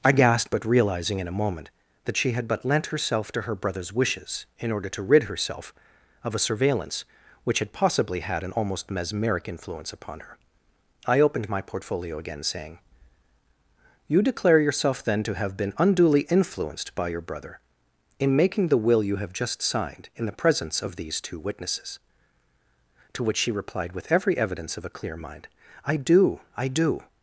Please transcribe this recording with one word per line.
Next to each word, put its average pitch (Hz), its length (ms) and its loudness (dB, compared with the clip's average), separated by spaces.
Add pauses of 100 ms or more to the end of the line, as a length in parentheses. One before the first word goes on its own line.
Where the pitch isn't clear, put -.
"I 135 80 6
gasped 123 380 4
but 107 160 -2
realizing 101 540 2
in 90 80 -6
a 85 40 -6
moment 95 380 -2 (360)
that - 120 -4
she 127 140 0
had 117 160 -4
but 110 180 -2
lent 147 220 0
herself 113 460 -4
to 117 80 -4
her 113 120 -4
brother's 92 400 -4
wishes - 540 -2 (100)
in 117 140 -4
order 98 180 -4
to - 140 -8
rid 131 200 6
herself - 500 -8 (500)
of 113 100 -4
a 107 60 -2
surveillance 110 680 0 (380)
which - 160 0
had - 120 -4
possibly 98 500 0
had 90 220 -4
an 92 80 -6
almost 98 380 -4
mesmeric 98 600 -2
influence 82 420 -10
upon - 300 -14
her, - 160 -20 (680)
I 123 140 4
opened 139 300 2
my 98 120 -2
portfolio 90 560 -6
again, 78 260 -8
saying: 80 360 -6 (1300)
"'You 160 140 6
declare 190 380 6
yourself 143 440 0
then 107 200 2
to 107 100 -4
have 98 240 -4
been 101 200 -2
unduly 170 440 6
influenced 98 720 -2
by 87 140 -2
your 85 120 -4
brother 80 380 -10 (600)
in 135 160 4
making 180 340 2
the 143 80 6
will 113 260 4
you 101 140 0
have 95 160 -6
just - 280 -6
signed - 540 -4
in 120 100 -4
the 104 60 -2
presence - 500 0
of 95 140 -6
these 80 240 -8
two - 200 -10
witnesses?' - 600 -8 (1120)
"To 127 100 -4
which 110 140 0
she - 140 0
replied 95 400 -4
with 90 200 -4
every 180 260 2
evidence 90 400 -2
of 85 80 -10
a 85 40 -6
clear 82 280 -8
mind 78 320 -14 (360)
"'I 156 120 0
do; 165 420 6 (160)
I 131 140 -2
do. 131 340 0 (200)